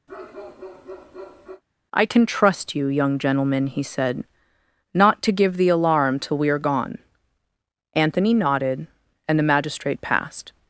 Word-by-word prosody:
"I 205 - +4
can 235 +1 +4
trust 200 -7 +1
you, 140 -1 -2
young 140 0 0
gentleman," 135 0 0
he 140 +1 -5
said, 130 -2 -4 0.7
"not 205 +3 +5
to 220 - +2
give 190 -2 +1
the 185 0 +2
alarm 160 -6 +2
till 150 - -3
we 150 0 0
are 145 0 +1
gone?" 145 -2 -3 1.0
Anthony 180 +8 +2
nodded, 140 - 0 0.4
and 155 0 +1
the 150 0 +1
magistrate 145 +1 -1
passed - - -4
150 Hz, 130 wpm, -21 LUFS, 140-180 Hz, 1.0 s, not